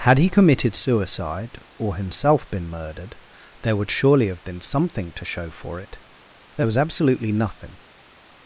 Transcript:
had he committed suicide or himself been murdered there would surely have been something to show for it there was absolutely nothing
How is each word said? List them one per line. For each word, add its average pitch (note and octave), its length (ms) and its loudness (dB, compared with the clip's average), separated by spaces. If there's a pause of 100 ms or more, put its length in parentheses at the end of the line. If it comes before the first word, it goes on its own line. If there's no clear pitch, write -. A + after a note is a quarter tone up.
had C3 160 6
he E3+ 120 4
committed D3+ 440 4
suicide F#2+ 840 -2 (180)
or G#2 180 -2
himself G2+ 540 0
been F2 180 -6
murdered E2 500 -12 (440)
there A2 140 0
would G#2 160 -2
surely C3+ 380 4
have F2+ 140 -10
been F2+ 160 -10
something B2+ 520 -2
to - 120 -12
show E2+ 280 -8
for E2+ 280 -10
it - 200 -16 (560)
there - 100 0
was A2 100 0
absolutely B2+ 560 0
nothing G#2 460 -4 (680)